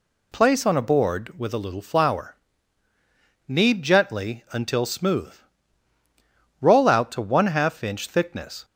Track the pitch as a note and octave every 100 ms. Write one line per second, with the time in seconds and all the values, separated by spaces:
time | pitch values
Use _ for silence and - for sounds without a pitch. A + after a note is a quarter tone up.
0 | _ _ _ - A#3 C4 A3 D#3 A2+ D3
1 | G2+ F2+ A2+ - A#2 A2+ G2 F#2 - D#3+
2 | D3+ F#2 - _ _ _ _ _ _ _
3 | _ _ _ _ - C3+ A3+ G#3 C#3+ F#3+
4 | F#3+ G#2+ G2+ A#2 _ A#2 A#2 B2 A#2+ -
5 | F#3 D3 D#2+ - _ _ _ _ _ _
6 | _ _ _ _ _ _ D3 B3 B3+ A#2
7 | A#2+ - G2+ C#3 G3+ D3+ D#3 - G#2+ G#2
8 | - F3 F3 F#2+ D2 - -